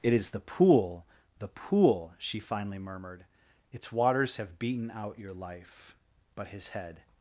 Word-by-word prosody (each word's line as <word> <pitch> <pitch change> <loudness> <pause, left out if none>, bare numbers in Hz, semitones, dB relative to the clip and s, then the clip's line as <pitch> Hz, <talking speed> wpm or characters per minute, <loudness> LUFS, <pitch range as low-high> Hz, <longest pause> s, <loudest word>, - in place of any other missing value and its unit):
"It 120 0 +4
is 105 -6 +1
the - - -7
pool; 90 - +4 0.3
the - - -10
pool," 85 - +2
she 100 +5 -5
finally 100 -2 -7
murmured. 95 -1 -13 0.5
"Its - - -12
waters 125 +3 +2
have 95 -6 -10
beaten 120 0 -4
out 110 0 -10
your 95 -3 -13
life." 90 -1 -15 0.4
But - - -10
his 100 0 -11
head. 85 -6 -11
100 Hz, 160 wpm, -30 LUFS, 90-115 Hz, 0.5 s, It